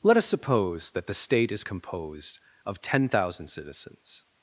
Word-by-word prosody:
Let 230 +3 +9
us 225 - +6
suppose 100 - +1
that - - -4
the - - -5
State 115 -2 +3
is 105 - -2
composed 80 -5 -7 0.3
of 100 -3 -7
ten 135 -1 +3
thousand 90 -6 0
citizens. - - -10
100 Hz, 165 wpm, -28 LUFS, 85-135 Hz, 0.3 s, Let